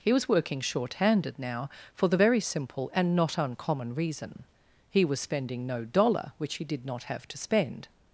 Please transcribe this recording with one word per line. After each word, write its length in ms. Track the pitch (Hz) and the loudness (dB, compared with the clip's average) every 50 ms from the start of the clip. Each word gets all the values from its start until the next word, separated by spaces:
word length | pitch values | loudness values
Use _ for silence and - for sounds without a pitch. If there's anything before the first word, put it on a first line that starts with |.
He 100 | _ 208 | _ 4
was 160 | 240 269 - | 2 4 4
working 340 | - 226 170 156 - 147 135 | 2 2 2 2 0 -6 -4
short 340 | 127 - - 139 123 123 - | -4 -4 -4 -4 -4 -4 -2
handed 420 | - 190 214 226 196 160 131 117 | 2 4 4 4 4 2 -2 -6
now 320 | - 131 123 120 120 135 143 - - - - _ | -6 -6 -6 -4 -6 -6 -8 -12 -18 -20 -20 _
for 160 | - 196 175 | 0 2 2
the 80 | 180 | 6
very 240 | 175 202 226 254 226 | 6 6 6 6 2
simple 500 | - - - 156 139 - - - 131 - - | 0 -2 -4 -4 -4 -4 -4 -6 -6 -2 0
and 220 | 185 180 175 175 | 0 2 4 4
not 220 | 180 165 156 - | 4 2 2 2
uncommon 560 | - 151 131 120 - - - 151 135 123 117 120 | -2 -2 -2 -4 -6 -2 -2 -2 -2 -2 -6 -4
reason 520 | 147 170 165 147 - - - - - 123 _ _ _ _ _ _ _ _ _ | -4 -4 -4 -4 -8 -10 -12 -12 -16 -18 _ _ _ _ _ _ _ _ _
he 160 | - 196 185 | 2 2 4
was 140 | 143 143 - | 4 2 -2
spending 460 | - - 160 143 131 120 127 120 123 | -2 -4 -4 -4 -2 -4 -6 -6 -4
no 200 | 127 127 120 117 | -4 -4 -4 -6
dollar 480 | 113 - 185 208 240 202 - - 139 - | 2 4 4 4 4 4 0 -2 -8 -8
which 180 | _ 151 143 - | _ -6 -6 -6
he 80 | - 170 | -8 -6
did 220 | 143 156 131 123 | -6 -6 -6 -4
not 180 | 135 127 117 - | -8 -8 -8 -6
have 240 | - 127 - - | -8 -8 -8 -8
to 100 | _ - | _ -12
spend. 500 | - - - 214 214 160 113 - - - - _ _ _ _ | -12 -4 2 2 2 2 0 -4 -12 -14 -18 _ _ _ _